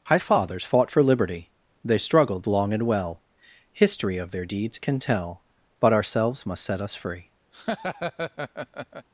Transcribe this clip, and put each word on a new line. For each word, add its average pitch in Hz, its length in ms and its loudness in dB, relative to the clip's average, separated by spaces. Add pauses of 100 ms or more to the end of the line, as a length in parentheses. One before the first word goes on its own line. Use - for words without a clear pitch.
High 170 140 4
fathers 90 460 0
fought 127 260 2
for 151 140 4
liberty, 101 480 2 (320)
They 117 140 2
struggled 107 500 2
long 101 260 2
and 110 100 -2
well, 98 400 -2 (480)
History 104 460 0
of 90 140 -6
their 92 140 -6
deeds 104 340 -4
can 139 200 -2
tell 92 460 -4 (360)
But 113 140 6
ourselves 113 540 0
must 90 160 -6
set 95 180 -4
us 101 140 -8
free. 90 360 -12 (1800)